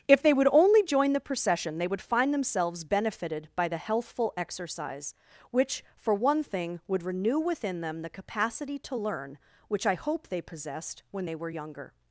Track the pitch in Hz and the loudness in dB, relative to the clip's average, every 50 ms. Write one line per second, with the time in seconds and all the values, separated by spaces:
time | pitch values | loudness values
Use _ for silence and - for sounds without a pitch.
0 | _ - 277 269 - 311 285 262 269 269 - 302 349 403 415 440 392 311 285 269 | _ 8 6 8 8 4 6 6 4 6 8 8 8 8 6 6 4 4 2 2
1 | 277 277 277 277 - - 233 - - 202 175 - - 165 156 165 175 180 196 190 | 2 2 0 -2 -2 -4 -6 -2 0 0 0 0 -2 -6 -4 -2 -2 -2 -2 -4
2 | - _ 240 233 262 285 294 285 254 - - 196 175 170 170 170 165 147 202 202 | -4 _ 0 2 2 2 0 0 -2 -2 0 0 -2 -2 -4 -8 -2 0 0 2
3 | 220 220 - - 180 160 160 156 156 - _ - 175 165 165 160 - - 220 233 | 2 0 -4 -4 -8 -6 -6 -8 -8 -6 _ -2 -2 -2 -2 -6 -2 -2 -2 -2
4 | 233 - - - 233 214 - 180 175 - - - 180 165 - - 151 135 131 143 | -2 -4 -4 -2 -2 -2 -2 -4 -6 -6 -8 -10 -10 -10 -8 -8 -8 -8 -8 -10
5 | 147 - - _ _ _ - - - _ - 247 269 262 - - - - _ _ | -12 -14 -14 _ _ _ -20 -20 -18 _ 2 2 2 2 -2 -10 -10 -18 _ _
6 | _ 220 208 196 220 269 302 311 294 - - 185 170 170 175 165 _ - 190 185 | _ 0 0 4 4 2 2 2 0 -2 -4 -4 -4 -4 -6 -10 _ -2 -2 -2
7 | 170 185 180 185 190 220 269 311 320 349 339 - - 190 180 170 165 160 156 165 | 0 -2 -4 0 0 2 2 2 0 0 -2 -2 -4 -4 -4 -4 -4 -6 -6 -6
8 | 160 165 - - - - - 220 208 233 - - 294 262 285 277 - - 277 233 | -8 -10 -10 -12 -14 -8 -2 -2 -2 -2 -2 -8 -8 -8 -8 -10 -8 -6 -6 -4
9 | 202 214 180 135 139 139 139 - _ _ _ _ _ _ 208 190 - 220 185 - | -4 -4 -4 -6 -8 -12 -14 -18 _ _ _ _ _ _ -4 0 0 0 0 0
10 | - 294 320 320 - - 190 175 156 - 175 156 - 151 139 156 - - - - | -2 -4 -4 -4 -4 -6 -6 -6 -6 -8 -14 -10 -8 -8 -8 -8 -8 -10 -14 -16
11 | _ _ - 196 185 165 165 151 165 165 165 160 151 156 147 143 131 - _ _ | _ _ -8 -6 -6 -6 -6 -6 -8 -8 -8 -8 -10 -10 -10 -12 -14 -14 _ _
12 | _ _ | _ _